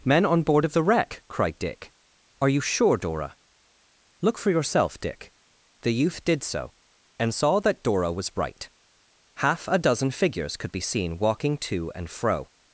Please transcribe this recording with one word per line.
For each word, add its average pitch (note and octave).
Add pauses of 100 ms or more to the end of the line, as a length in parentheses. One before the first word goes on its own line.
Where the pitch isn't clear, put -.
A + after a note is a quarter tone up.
"Men D3+
on E3
board D3+
of D#3
the E3
wreck!" G3
cried E2+
Dick. - (480)
"Are C#3
you C#3
sure, F3+
Dora?" D#2+ (880)
"Look A3+
for -
yourself, D3+
Dick." - (500)
The A#2+
youth C#3
did D#3+
so C2 (460)
and A2+
saw D#3+
that G3+
Dora F#2
was F#2
right. D2+ (680)
Half D3+
a F#3+
dozen C3+
figures G2
could -
be F#2
seen F2
walking A2
to E2+
and E2+
fro. F2 (260)